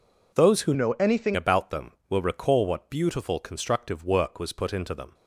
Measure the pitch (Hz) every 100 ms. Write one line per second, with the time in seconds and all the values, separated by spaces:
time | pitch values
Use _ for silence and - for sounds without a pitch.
0 | _ _ _ - 175 214 - 135 117 -
1 | 202 233 214 135 87 92 - 78 60 _
2 | _ 98 87 - - 135 95 87 _ 139
3 | 170 147 - 82 - - - 120 - 85
4 | 85 95 80 - 85 - 92 98 85 76
5 | 65 _